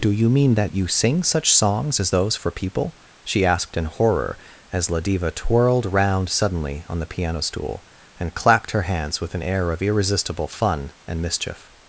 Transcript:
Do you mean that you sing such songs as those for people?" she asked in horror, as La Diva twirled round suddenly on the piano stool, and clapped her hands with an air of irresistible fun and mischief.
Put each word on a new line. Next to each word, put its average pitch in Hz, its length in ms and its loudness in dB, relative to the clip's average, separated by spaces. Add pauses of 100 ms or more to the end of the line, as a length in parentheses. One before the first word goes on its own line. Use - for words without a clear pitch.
Do 110 100 2
you 113 200 2
mean 135 240 6
that 104 180 0
you 95 140 0
sing 135 340 0
such - 320 0
songs 113 460 2
as 95 100 0
those 95 280 2
for - 160 -4
people?" - 440 -4 (260)
she 95 240 2
asked 87 300 0
in 82 80 0
horror, 78 540 0 (340)
as 87 180 -2
La 82 120 0
Diva 90 280 0
twirled 120 560 2
round 95 440 2
suddenly 80 580 -2
on 85 120 -4
the 80 60 -2
piano 82 360 -4
stool, - 420 -6 (340)
and 85 160 -6
clapped - 380 2
her 101 120 0
hands 80 360 -4
with - 140 -6
an 85 100 -4
air 90 280 0
of 85 100 -4
irresistible 98 680 0
fun 78 460 -2 (120)
and 82 160 -4
mischief. - 480 -6 (180)